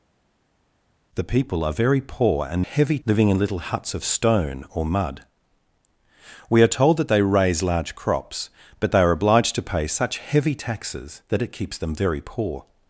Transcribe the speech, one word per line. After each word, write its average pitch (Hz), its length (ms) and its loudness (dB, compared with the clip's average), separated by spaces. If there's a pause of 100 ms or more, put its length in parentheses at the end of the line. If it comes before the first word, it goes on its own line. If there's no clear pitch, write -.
(1120)
The 92 100 -4
people 92 400 -2
are 78 80 -2
very 127 280 0
poor 92 500 0
and 90 160 -2
heavy, 143 440 0
living 107 240 4
in 95 100 2
little 98 200 -2
huts - 360 -6
of 82 100 -8
stone 82 680 0
or 80 140 -4
mud. 78 380 -4 (1300)
We 117 140 6
are 113 40 8
told 147 300 2
that 156 100 -2
they 107 140 4
raise 95 420 2
large 85 320 -2
crops - 540 -4 (320)
but 101 100 0
they 104 80 4
are 87 120 6
obliged 104 440 2
to - 80 -4
pay 78 240 -4
such - 300 -4
heavy 147 380 0
taxes - 760 -10
that 107 120 0
it 120 120 -6
keeps - 240 -8
them 80 180 -4
very 82 240 -2
poor. 78 460 -8 (240)